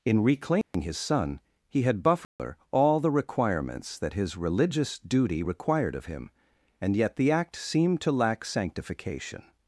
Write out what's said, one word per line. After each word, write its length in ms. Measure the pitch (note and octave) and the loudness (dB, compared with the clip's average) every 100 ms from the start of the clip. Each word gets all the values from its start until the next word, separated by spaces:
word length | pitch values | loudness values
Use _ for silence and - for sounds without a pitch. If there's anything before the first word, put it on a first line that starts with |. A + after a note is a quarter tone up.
In 200 | - A2 | 4 4
reclaiming 580 | A2+ C#3+ - F3 - F2 | 4 2 0 0 0 -4
his 160 | D#2 D#2 | -4 -6
son, 420 | - D3+ D2+ C#2+ _ _ _ | 0 0 0 -6 _ _ _
he 140 | C#3+ | 0
had 200 | B2 G#2+ | 2 2
bufferler 520 | D#3+ F3 - - B1 - _ | 2 2 -2 -12 -12 -12 _
all 280 | C3 D3 D3+ | 2 4 4
the 120 | D#3 | 2
requirements 880 | C#3+ - - A2+ E2+ C2 B1 - - | 2 0 0 2 2 -2 -6 -12 -6
that 140 | D#2 | -4
his 220 | F#2 F#2 | -2 -2
religious 640 | F2 E2+ F#2 F3 D3+ C#3+ - | -2 -2 2 2 0 -2 -6
duty 460 | F2+ C3 A#2+ D#2+ | 0 2 2 0
required 540 | E2+ F2+ - D#3 G2+ | -2 -4 0 0 0
of 100 | C2 | -4
him, 260 | D2 D2+ - _ _ _ _ _ | -8 -12 -12 _ _ _ _ _
and 140 | F#2+ | -2
yet 220 | G2+ A2 - | 0 0 2
the 160 | C3+ | 2
act 240 | D#3 E3+ - | 2 -2 -8
seemed 440 | - D#3 E3+ F3 | -2 0 2 2
to 100 | - | 0
lack 320 | C3+ A2+ A2+ | 2 0 0
sanctification. 1000 | - B2 F2+ - - F2 - C#2 - G1+ - _ | -4 -4 -4 -6 -10 -10 -8 -8 -10 -14 -18 _